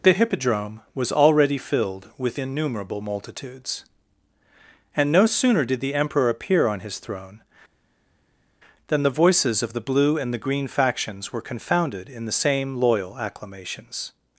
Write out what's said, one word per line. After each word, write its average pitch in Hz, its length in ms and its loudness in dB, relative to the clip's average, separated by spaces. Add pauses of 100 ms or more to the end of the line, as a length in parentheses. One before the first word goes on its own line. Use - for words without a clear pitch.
The 185 100 8
hippodrome 123 680 0 (140)
was 127 160 -2
already 147 480 6
filled 98 580 -4
with 127 220 -2
innumerable 127 640 -4
multitudes; 113 840 -8 (1120)
and 147 160 2
no 190 140 6
sooner 220 400 2
did 123 160 -2
the 135 120 -2
emperor 143 360 2
appear 147 380 2
on 104 120 -2
his 98 200 -10
throne, 95 420 -10 (1500)
than 143 160 0
the 139 180 2
voices 160 400 4
of 107 120 -4
the 113 80 -4
blue 143 360 2
and 123 160 -2
the 120 60 -4
green 139 300 -4
factions 117 640 -2
were 117 80 -4
confounded 123 680 -4
in 117 180 -10
the 107 120 -4
same 135 380 -2
loyal 117 420 2
acclamations. - 960 -10 (260)